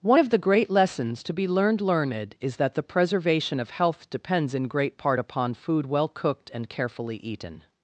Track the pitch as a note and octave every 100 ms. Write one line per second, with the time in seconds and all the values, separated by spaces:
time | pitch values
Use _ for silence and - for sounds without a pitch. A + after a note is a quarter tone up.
0 | G3 C#4 C4 A3+ F#3+ G3+ A#3 F#3+ F#3+ -
1 | A#2 A#2+ - E3+ F#3+ F#3 G#3 A3 G3 E3
2 | C#3 A2 G2+ - C3+ B2 C3+ - D3 F#3
3 | F3 F#3+ E3+ D#3+ - C3+ A#2 - F3 D#3+
4 | - B2+ - F3+ C#3+ C3 B2+ C#3+ C#3 -
5 | C#3+ B2+ B2 C#3 B2 A2+ - D#3+ C3+ C#3+
6 | D#3 - D#3 C3 - A#2+ A#2 - B2 -
7 | A#2 A2+ A2+ G#2 E2+ D#2+ _ _